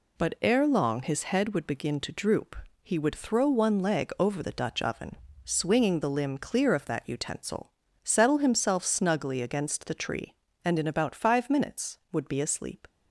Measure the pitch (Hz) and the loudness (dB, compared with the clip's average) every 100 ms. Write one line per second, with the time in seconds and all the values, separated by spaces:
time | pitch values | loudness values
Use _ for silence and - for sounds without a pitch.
0 | _ _ 165 - 208 247 294 240 120 110 | _ _ -2 0 2 4 4 4 2 0
1 | 135 151 - 190 208 190 151 139 147 147 | -2 -4 0 0 0 -2 -4 -4 -2 -4
2 | - 175 202 214 - - - _ - 170 | -4 -4 0 0 0 -14 -16 _ -4 -2
3 | 147 - - 226 285 247 220 202 190 180 | -2 -4 -2 2 2 4 2 2 2 0
4 | - - 196 190 - - 120 - 117 - | -2 0 0 0 -6 -4 -4 -2 -4 -4
5 | - - - - - - 165 240 220 170 | -12 -14 -20 -18 -4 -4 2 4 4 2
6 | 143 143 139 135 - 240 277 151 - 117 | 0 -2 -2 -6 -2 2 4 2 0 -6
7 | - 120 - - - - - _ _ _ | -6 -8 -6 -8 -8 -10 -10 _ _ _
8 | - - 240 294 285 233 - 185 - - | 0 4 6 6 4 2 0 0 0 0
9 | 180 156 147 131 120 143 147 - - - | 2 2 0 -4 -2 -2 -2 -6 -6 -6
10 | - - - _ _ _ 175 170 156 151 | -4 -6 -8 _ _ _ 0 0 0 -2
11 | 156 - 226 247 240 285 - - - - | -2 0 2 2 2 0 0 -4 -10 -12
12 | _ 160 139 135 151 - - - - _ | _ -6 -2 -2 -2 -4 -6 -10 -20 _
13 | _ | _